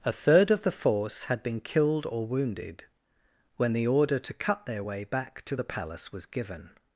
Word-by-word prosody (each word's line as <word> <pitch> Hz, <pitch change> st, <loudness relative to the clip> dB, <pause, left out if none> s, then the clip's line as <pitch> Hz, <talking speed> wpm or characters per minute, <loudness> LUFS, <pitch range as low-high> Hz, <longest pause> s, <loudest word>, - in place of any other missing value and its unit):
A -, -, +1 dB
third 175 Hz, +7 st, +7 dB
of 215 Hz, -1 st, +4 dB
the 190 Hz, -, +2 dB
force 105 Hz, -8 st, -1 dB
had 125 Hz, -2 st, -2 dB
been 115 Hz, -3 st, -4 dB
killed 155 Hz, +2 st, +2 dB
or 115 Hz, -1 st, -4 dB
wounded, 125 Hz, -2 st, -4 dB, 0.7 s
when 120 Hz, -2 st, +2 dB
the 115 Hz, 0 st, 0 dB
order 140 Hz, +3 st, +4 dB
to -, -, -8 dB
cut 205 Hz, 0 st, -2 dB
their 110 Hz, -4 st, -5 dB
way 100 Hz, 0 st, -6 dB
back 130 Hz, +5 st, -5 dB
to 140 Hz, -, -3 dB
the 125 Hz, -2 st, -3 dB
palace 85 Hz, -8 st, -7 dB
was -, -, -10 dB
given. -, -, -9 dB
125 Hz, 200 wpm, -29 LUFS, 110-150 Hz, 0.7 s, third